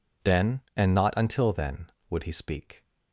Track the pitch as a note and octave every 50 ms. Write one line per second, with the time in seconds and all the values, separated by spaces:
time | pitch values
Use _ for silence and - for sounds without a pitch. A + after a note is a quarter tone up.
0 | _ _ _ _ _ G2+ F2+ F2 G2 A2 B2+ C3 _ _ _ - G2+ F#2+ F#2 G2
1 | F#2+ G#2 - A2+ A2+ A2+ - - B2 A2 F#2+ - D2 C#2+ C#2 D2 E2 _ _ _
2 | _ _ F2 E2 - E2+ D#2 - - - D2+ D2+ _ _ - _ _ _ _ _
3 | _ _